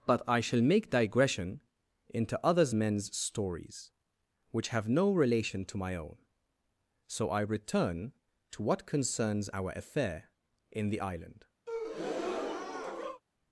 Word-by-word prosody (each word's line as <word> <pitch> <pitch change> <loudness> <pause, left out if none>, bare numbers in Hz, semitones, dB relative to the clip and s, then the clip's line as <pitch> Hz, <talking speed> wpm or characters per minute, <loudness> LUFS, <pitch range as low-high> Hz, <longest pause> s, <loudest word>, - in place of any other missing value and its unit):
But 125 -2 +5
I 120 -1 +5
shall 120 +1 +2
make 205 - +5
digression 120 -4 +3 0.5
into 115 -2 -2
others 170 -8 +5
men's 105 -2 +1
stories 95 -6 -4 0.6
which 115 - -1
have 115 -3 -1
no 180 +11 +5
relation 115 - +3
to 95 +2 -8
my 95 -1 -3
own; 80 -4 -10 0.9
so - - -2
I 105 - +1
return 105 - -1 0.4
to - - -8
what - - +1
concerns 110 -7 0
our 95 -1 -3
affair - - -4 0.4
in 105 -2 -2
the 105 0 -2
island. 90 -4 -8
110 Hz, 120 wpm, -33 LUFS, 100-125 Hz, 0.9 s, But